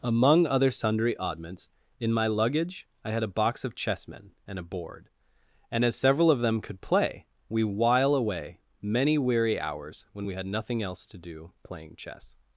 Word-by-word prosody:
Among 130 +8 +5
other 135 -1 +3
sundry 110 0 0
oddments 85 0 -7 0.3
in 115 -1 -1
my 110 -1 +2
luggage 140 - -1 0.2
I 110 - -4
had 115 0 -1
a - - 0
box 95 - -1
of - - -5
chessmen - - -6 0.2
and 100 - -8
a 90 - -7
board, 85 -2 -10 0.6
and 115 +1 +1
as 120 - +1
several 150 +5 +5
of 135 - +2
them 115 -2 +1
could 95 -2 -12
play - - 0 0.2
we 110 0 +1
while 120 +7 +3
away 105 -9 -3 0.2
many 130 +9 +2
weary 115 -4 +1
hours 75 -1 -7
when 100 0 -8
we 100 -2 -5
had 95 0 -6
nothing 110 +3 -3
else 100 +2 -6
to 105 - -15
do 85 0 -14
playing - - -13
chess. - - -13
110 Hz, 180 wpm, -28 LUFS, 100-125 Hz, 0.6 s, Among